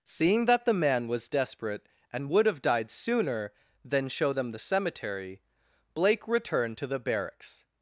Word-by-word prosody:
Seeing 205 +9 +2
that 245 0 +5
the 235 - +5
man 140 - +2
was 120 0 -2
desperate 115 -6 -3 0.2
and 140 +4 -6
would 215 +8 +5
have 200 -11 +1
died 110 -3 +1
sooner 120 - 0 0.3
than 135 -1 0
show 140 +1 0
them 130 -3 -3
the 110 - -10
cemetery, 100 - -3 0.5
Blake 205 +8 +2
returned 220 - 0
to 140 - -5
the 135 0 -3
barracks. - - -5
135 Hz, 160 wpm, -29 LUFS, -, 0.5 s, that